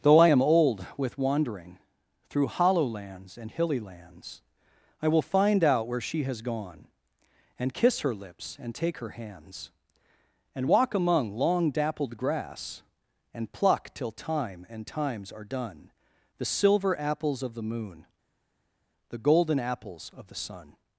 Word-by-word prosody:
Though 150 +2 +10
I 170 +1 +10
am 145 -6 +7
old 140 - +4
with 135 -1 -4
wandering 120 - -2 0.5
Through 145 -1 +1
hollow 175 -3 +3
lands 95 -4 -9
and 110 -2 -10
hilly 165 -4 -1
lands, 90 -3 -14 0.6
I 155 - +1
will 160 0 +5
find 195 0 +3
out 125 -7 +4
where 120 0 -3
she 155 +6 -2
has 130 -4 -4
gone, 105 -10 -7 0.7
And 130 +1 -2
kiss 245 0 +3
her 140 -5 0
lips 100 -4 -11
and 115 -1 -8
take 170 -1 -2
her 115 -2 -7
hands; 95 -8 -12 0.8
And 130 0 -2
walk 255 -2 +5
among 170 - +2
long 165 +5 +2
dappled 150 -4 -2
grass, - - -4 0.5
And 115 -1 -7
pluck - - +2
till 115 - -5
time 115 - -5
and 110 -1 -11
times 125 -10 -4
are 110 - -12
done 115 - -7 0.5
The - - -4
silver 200 -3 +3
apples 150 -2 -2
of 125 -3 -5
the 115 - -7
moon, 110 -7 -7 1.0
The 120 - -8
golden 155 +4 +4
apples 120 - -6
of - - -16
the - - -18
sun. - - -9
125 Hz, 155 wpm, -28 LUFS, 105-155 Hz, 1.0 s, Though